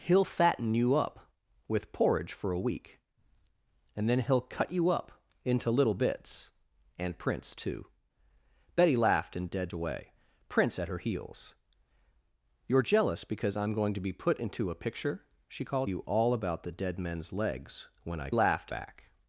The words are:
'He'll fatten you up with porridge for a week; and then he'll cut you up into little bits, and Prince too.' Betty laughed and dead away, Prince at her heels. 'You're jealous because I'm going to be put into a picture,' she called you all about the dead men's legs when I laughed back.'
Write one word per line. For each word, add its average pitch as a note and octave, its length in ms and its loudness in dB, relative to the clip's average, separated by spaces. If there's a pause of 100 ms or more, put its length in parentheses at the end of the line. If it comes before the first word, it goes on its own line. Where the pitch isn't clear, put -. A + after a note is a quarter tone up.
'He'll F#3 220 6
fatten A#2 480 2
you B2 220 4
up - 360 -4 (360)
with - 240 -2
porridge G2 420 2
for - 180 -4
a F2+ 80 0
week; G2+ 400 -4 (960)
and G#2+ 140 0
then B2 100 4
he'll B2+ 220 2
cut - 300 -4
you F3 180 0
up - 220 -2 (340)
into B2 240 2
little A#2+ 240 4
bits, - 580 -4 (460)
and F2+ 220 -4
Prince F2 340 -4
too.' A#1+ 320 -6 (920)
Betty E3+ 200 6
laughed G#2 400 2
and F2+ 120 -4
dead F2+ 280 -4
away, E2 420 -6 (360)
Prince E3+ 300 2
at F2 100 -4
her F#2 80 -6
heels. - 600 -6 (1120)
'You're B2+ 240 4
jealous F3 340 2
because G#2+ 300 -2
I'm G#2 200 -2
going G#2 180 0
to G2+ 80 -4
be F#2 140 -4
put - 260 -2
into G#2 300 -4
a - 140 -8
picture,' C#3+ 420 -6 (200)
she - 200 -10
called C3+ 240 -2
you F#2+ 160 -2
all A2+ 340 0
about F#2+ 300 -2
the F2 80 -6
dead F#2 280 -4
men's E2+ 320 -6
legs F2+ 560 -6 (160)
when E2 160 -6
I C2+ 120 -8
laughed G2 400 2
back.' - 440 -12 (180)